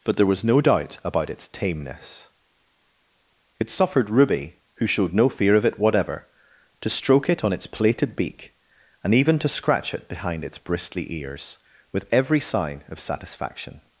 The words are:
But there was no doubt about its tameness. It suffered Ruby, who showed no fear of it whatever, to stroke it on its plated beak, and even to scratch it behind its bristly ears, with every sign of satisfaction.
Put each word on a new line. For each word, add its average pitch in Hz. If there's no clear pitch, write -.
But 104
there 101
was 95
no 117
doubt 92
about 80
its -
tameness. -
It 110
suffered 131
Ruby, 98
who 113
showed 90
no 113
fear 101
of 107
it -
whatever, 101
to -
stroke -
it 175
on 101
its -
plated 113
beak, -
and 98
even 147
to 147
scratch -
it -
behind 85
its 76
bristly -
ears, 71
with -
every 135
sign 78
of 80
satisfaction. -